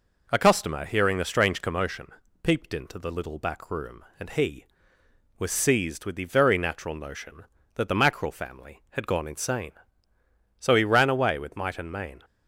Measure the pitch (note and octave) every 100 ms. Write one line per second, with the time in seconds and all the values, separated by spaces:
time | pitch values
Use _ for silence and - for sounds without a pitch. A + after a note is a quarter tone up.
0 | _ _ _ A#2+ G3+ - - C#2+ C#2+ A2
1 | G2 F#2+ F2 - G2+ F2 - E2+ F#2+ -
2 | - - _ _ - D#3+ - D#2+ - F2+
3 | E2+ F2 D#2+ D2+ E2+ D#2 - F2 B1+ A#1+
4 | - _ G2+ - B2 B1+ _ _ _ _
5 | _ _ _ _ F#2 - - B2 F2 D2+
6 | G2+ F2+ F2+ C3+ C#3 F#2 F2 D#2+ F2 D#2
7 | C#2+ C#2+ - D2+ - _ _ - - G2
8 | C#3 - D#2 - B1+ C2 C2+ - _ -
9 | G#2+ F2 D2+ D2 - B2 E2+ - _ _
10 | _ _ _ _ _ _ - A#2 G#2+ A#2
11 | C3+ C3 A#2+ D2 D2 - F#2+ - E2 F#2+
12 | E2+ B1+ _ _